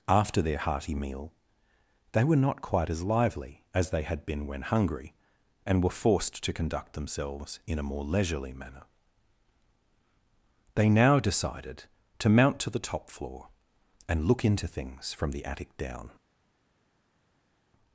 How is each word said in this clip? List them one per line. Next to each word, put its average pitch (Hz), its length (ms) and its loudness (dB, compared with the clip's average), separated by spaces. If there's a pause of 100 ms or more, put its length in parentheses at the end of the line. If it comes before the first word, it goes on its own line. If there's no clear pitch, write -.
After 101 340 4
their 78 160 0
hearty 73 380 -2
meal 71 380 -6 (800)
they 110 120 4
were 147 180 4
not 139 180 0
quite 85 280 0
as 82 140 -4
lively 98 600 -2 (100)
as 92 180 2
they 82 100 0
had 78 240 -6
been 73 200 -4
when 69 180 -8
hungry 80 500 0 (520)
and 92 160 4
were 87 160 2
forced - 460 2
to - 80 -4
conduct 76 400 -4
themselves 73 760 -8
in 80 140 -2
a 71 100 -4
more 71 140 -4
leisurely 78 480 -2
manner. 67 320 -16 (1900)
They 107 160 4
now 127 300 6
decided 65 640 -4 (340)
to 107 120 2
mount 123 300 6
to - 120 -6
the 120 80 -4
top - 300 -8
floor 65 400 -14 (580)
and 80 180 0
look 123 180 2
into 104 220 2
things 65 480 -10
from 78 160 -4
the 69 160 -8
attic - 320 -10
down. 62 320 -10 (1900)